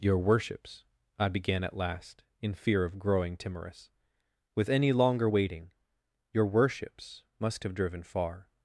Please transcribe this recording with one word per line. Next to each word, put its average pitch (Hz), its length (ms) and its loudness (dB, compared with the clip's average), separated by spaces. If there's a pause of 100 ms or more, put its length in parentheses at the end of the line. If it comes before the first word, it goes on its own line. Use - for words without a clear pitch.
"Your 98 140 4
worships," 98 640 -2 (360)
I 104 80 0
began 92 360 -2
at - 140 -6
last, 90 460 -8 (180)
in 107 120 -4
fear 95 320 0
of 92 140 -8
growing 92 360 0
timorous, 87 560 -12 (640)
with 107 160 0
any 135 220 4
longer 123 360 4
waiting 95 460 0 (640)
"your 110 120 4
worships - 800 -2 (160)
must 110 240 -4
have 98 100 -4
driven 90 300 -2
far." 87 460 -6 (160)